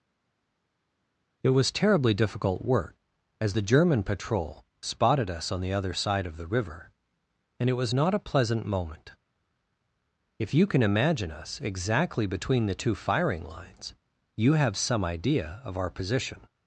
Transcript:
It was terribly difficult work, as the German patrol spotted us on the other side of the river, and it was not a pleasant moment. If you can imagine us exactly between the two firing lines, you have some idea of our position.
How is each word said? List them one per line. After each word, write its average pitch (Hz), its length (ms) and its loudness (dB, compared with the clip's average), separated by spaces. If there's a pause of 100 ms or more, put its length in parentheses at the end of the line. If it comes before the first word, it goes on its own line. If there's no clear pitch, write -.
(1400)
It 131 60 4
was 131 220 4
terribly 160 420 4
difficult 101 500 0
work, 113 320 0 (440)
as 107 160 -2
the 110 80 2
German 131 420 4
patrol 92 640 -4 (160)
spotted 117 480 0
us 82 200 -8
on 92 120 -4
the 92 100 -2
other 95 220 -2
side 98 320 -2
of 80 100 -10
the 82 100 -12
river, 87 460 -4 (680)
and 123 120 2
it 123 80 -2
was 123 160 -2
not 151 220 2
a 202 60 0
pleasant 113 460 0
moment. 90 460 -4 (1300)
If 110 120 -4
you 170 140 6
can 139 160 2
imagine 110 480 2
us - 300 -14
exactly 110 680 0
between 110 400 0
the 98 80 0
two 107 220 -2
firing 101 480 -2
lines, - 500 -16 (400)
you 120 200 4
have 139 220 2
some 110 280 0
idea 87 600 -2
of 95 120 -8
our 92 140 -2
position. 101 580 -6 (200)